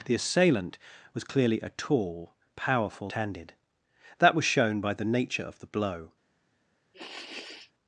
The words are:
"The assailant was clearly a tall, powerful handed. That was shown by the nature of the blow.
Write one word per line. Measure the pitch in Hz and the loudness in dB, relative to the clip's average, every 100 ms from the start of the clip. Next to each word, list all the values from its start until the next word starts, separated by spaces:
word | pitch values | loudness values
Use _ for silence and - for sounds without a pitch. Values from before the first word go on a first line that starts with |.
"The | - | 0
assailant | 117 - 175 180 113 87 - - - - | -2 2 4 6 4 -2 -12 -20 -20 -12
was | 127 | -10
clearly | - 139 120 110 | -2 2 4 2
a | 95 | -4
tall, | - - 139 92 85 85 _ _ | -10 0 0 0 -6 -14 _ _
powerful | - - 127 101 - 98 | -8 -2 0 -2 -6 -8
handed. | 113 107 90 82 _ _ _ _ _ - - | -6 -6 -8 -14 _ _ _ _ _ -20 2
That | 170 | 4
was | 160 | 4
shown | - - 113 107 | 2 4 2 2
by | 101 | -2
the | 101 | -2
nature | 107 120 127 - | 0 0 0 -6
of | 95 - | -8 -12
the | - | -8
blow. | 104 101 85 82 _ _ _ _ _ _ _ _ - - - - - - - - _ | -4 -2 -4 -12 _ _ _ _ _ _ _ _ -20 -16 -16 -14 -14 -16 -18 -20 _